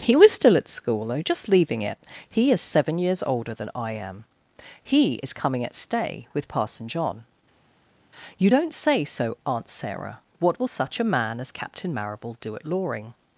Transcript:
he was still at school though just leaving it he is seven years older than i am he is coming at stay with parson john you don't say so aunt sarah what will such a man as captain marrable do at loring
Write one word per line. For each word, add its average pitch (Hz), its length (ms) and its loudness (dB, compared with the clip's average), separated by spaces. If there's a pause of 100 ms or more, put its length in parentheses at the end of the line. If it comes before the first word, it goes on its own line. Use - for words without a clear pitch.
he 233 120 4
was 311 160 10
still 208 260 6
at - 100 0
school 110 380 -2
though 120 160 -4
just - 260 -4
leaving 160 360 4
it 104 160 -4 (320)
he 254 200 2
is 208 80 4
seven 160 380 0
years 180 240 -2
older 117 320 -2
than 107 200 -8
i 113 180 -6
am 101 320 -10 (580)
he 262 340 2
is - 160 -6
coming 131 320 -2
at - 100 -8
stay - 580 -4
with - 160 -6
parson 113 400 -4
john 117 360 -4 (1160)
you 190 100 4
don't 285 280 4
say 262 300 2
so 120 420 -2
aunt 120 220 -4
sarah 104 520 -8 (180)
what 170 220 2
will 247 80 -2
such - 320 -4
a 233 60 0
man 120 340 -2
as 127 120 -8
captain - 420 -8
marrable 107 480 -8
do 107 140 -8
at - 100 -12
loring 139 480 -6 (240)